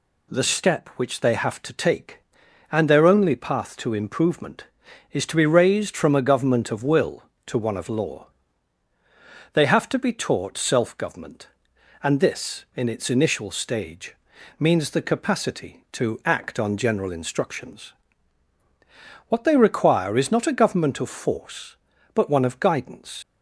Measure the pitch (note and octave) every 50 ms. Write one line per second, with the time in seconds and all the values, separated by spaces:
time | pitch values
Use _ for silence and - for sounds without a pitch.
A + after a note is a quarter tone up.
0 | _ _ _ _ _ _ - A#2+ C3 - - - - F#3 D#3+ - _ - - -
1 | B2+ - - - - A#2+ A2+ G2+ - B2 - - - - A2+ - - F3 D#3 -
2 | - - - _ _ _ _ _ _ _ _ _ _ _ - D#3 D#3+ C#3+ D3 D3
3 | D#3+ F3 G3+ G#3 G3+ F3 C3 - - - D3 A#2+ G2+ - - - - B2 A2 G#2
4 | G#2+ G#2 - - D#3+ F3 - - - D2+ D2 - - _ _ _ _ - - -
5 | _ _ - D3 - - - D#3+ D#3 D3+ D#3 F3 F3 F#3+ G3 G#3+ G#3 F#3+ - -
6 | - D3+ C#3+ C#3 B2+ C3+ C#3 B2+ C3+ C3+ B2+ A#2+ A2 - A2+ G#2+ A#2+ C#3 D#3+ D#3
7 | G2+ D2+ - - _ _ _ _ _ - - A#2+ G#2 A2 G2+ F#2 - - A2+ G#2+
8 | G2+ D#2+ C#2 D2+ - _ _ _ _ _ _ _ _ _ _ _ _ _ _ _
9 | _ _ _ _ - - - - - _ _ D#3 D3 B2+ F3+ A3+ - - - B3+
10 | - B3 A3+ - - - C#3 F#2+ F#2 F#2+ _ - - - C#3 B2 A2 - - -
11 | - E2 - F#2 D#2+ D2 - _ - _ _ _ _ _ _ _ _ _ _ -
12 | - C#3+ C#3+ C3+ F#3 E3 - - - - - - - _ _ - B2 A#2 A2+ -
13 | - - B2+ B2+ D#3 D3+ - - A2+ F#2+ - - - - B2 A2 F2+ D#2 E2 F#2
14 | - - - _ _ _ _ - - - _ _ C#3+ D#3+ E3+ E3 D3 - - E3
15 | D3+ - D#3+ - - - F#3+ - - - - - - - - _ _ _ - -
16 | B2+ A2 A2+ - _ E3 D#3+ - - - - - A2 G#2 G#2 G2+ - A#2 A2 G2
17 | F#2+ F#2 F2 E2 D#2+ - - - B2+ _ - - - B2+ G2+ G#2 - - _ _
18 | _ _ _ _ _ _ _ _ _ _ _ _ _ _ _ _ _ _ _ -
19 | - - - - _ _ A#3 A#3 - E4 D4+ C4+ A3+ F#3+ - - - E3 B2+ G2
20 | F#2 G2 G#2 B2 C3+ - A3 A#3+ - E4 C4+ - A#3 - - F3+ D#3+ C#3+ - -
21 | C3 - - - - - F#2 C#2 - - - - - - - _ _ _ _ _
22 | _ _ _ A3+ - - D3 C#3 B2+ B2 - _ - F#3+ E3 C3+ - - - -
23 | - - - - - _ _ _